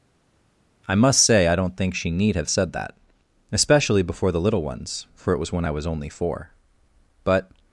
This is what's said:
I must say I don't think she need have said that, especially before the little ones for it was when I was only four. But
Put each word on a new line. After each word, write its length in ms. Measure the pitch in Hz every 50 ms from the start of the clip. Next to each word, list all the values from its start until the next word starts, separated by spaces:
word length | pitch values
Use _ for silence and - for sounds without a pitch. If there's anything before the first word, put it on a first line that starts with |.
| _ _ _ _ _ _ _ _ _ _ _ _ _ _ _ _ _
I 80 | - 95
must 300 | 101 120 135 131 - -
say 240 | - 117 104 87 82
I 80 | 87
don't 200 | 87 92 90 92
think 180 | - 95 92 90
she 160 | - - 87
need 260 | 82 90 104 107 95
have 140 | 90 76 -
said 220 | - 107 95 82
that, 220 | 69 - - - _ _ _ _ _ _ _ _ _ _ _ _
especially 500 | 107 104 - - 147 147 - - 110 98
before 300 | 90 82 87 - - 92
the 80 | 87 85
little 240 | 85 107 107 95 76
ones 420 | 71 64 - - - - - - _ _
for 200 | _ - 104 90
it 60 | 69
was 120 | 82 -
when 140 | - 87 85
I 80 | 82
was 140 | 73 76 73
only 240 | 85 82 78 71 73
four. 420 | - - 87 85 65 - 80 - _ _ _ _ _ _ _ _ _ _ _ _ _ _ _
But 260 | 95 92 95 92 _ - _ _ _